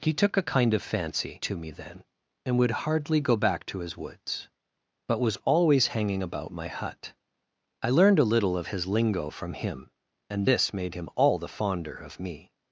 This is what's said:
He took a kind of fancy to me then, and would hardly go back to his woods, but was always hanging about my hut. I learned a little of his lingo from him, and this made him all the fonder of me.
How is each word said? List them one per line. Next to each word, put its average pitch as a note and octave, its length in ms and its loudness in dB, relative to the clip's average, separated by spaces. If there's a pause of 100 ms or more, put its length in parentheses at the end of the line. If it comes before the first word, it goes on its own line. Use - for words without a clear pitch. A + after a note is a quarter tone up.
He D#3 140 2
took G3+ 200 2
a F#3 80 2
kind B2 300 4
of G#2 80 2
fancy D#2+ 600 -4
to - 140 -4
me E2 140 -6
then, - 340 -14 (400)
and B2 140 2
would B2 320 2
hardly D#3 300 0
go C3+ 180 2
back G#2 300 0
to G2 120 -6
his F2 160 -6
woods, - 540 -10 (580)
but A#2 140 0
was A2+ 240 0
always D3+ 480 4
hanging G2+ 300 0
about E2 280 -6
my E2 160 -6
hut. - 460 -8 (720)
I A#2 80 0
learned F#3 280 6
a C#3 40 6
little G#2 340 4
of E2+ 120 -4
his F2+ 180 -4
lingo G2 440 0
from F2 220 -8
him, D2 380 -6 (400)
and G2+ 160 0
this - 300 2
made F#2 200 -4
him F2 220 -8
all C3 240 4
the E2 80 -6
fonder F2+ 480 -4
of - 240 -14
me. F2 320 -10 (200)